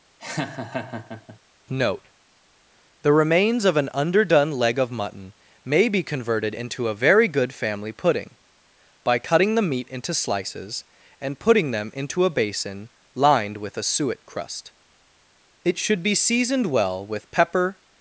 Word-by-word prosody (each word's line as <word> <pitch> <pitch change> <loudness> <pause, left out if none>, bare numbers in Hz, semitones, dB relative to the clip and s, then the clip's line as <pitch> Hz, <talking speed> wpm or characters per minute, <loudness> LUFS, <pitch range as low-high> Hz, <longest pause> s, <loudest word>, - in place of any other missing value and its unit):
Note. - - -2 1.0
The 145 - +5
remains 175 +10 +4
of 185 -5 +4
an 140 -2 +1
underdone 160 0 +3
leg 120 -1 +1
of 130 -2 0
mutton 100 -4 -8 0.3
may 150 - +4
be 205 -5 +1
converted 115 -8 -3
into 120 +1 -5
a 110 - -3
very 195 - +6
good 135 - -1
family 110 -3 -5
pudding, - - -2 0.7
by 120 -1 +2
cutting 165 - +3
the 230 - +3
meat 130 - -2
into 130 +7 -5
slices, 100 -9 -3 0.4
and 135 0 -6
putting 215 -8 +4
them 110 -2 -4
into 140 +7 -1
a 185 - +2
basin 100 -3 -3 0.3
lined 125 -7 +3
with 105 -1 -10
a - - -5
suet - - 0
crust. - - -9 0.9
It 175 - +1
should 215 -5 0
be 210 -1 +2
seasoned 245 +3 +3
well 95 - -1
with 105 0 -8
pepper 180 +2 +1
140 Hz, 140 wpm, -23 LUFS, 110-180 Hz, 1.0 s, very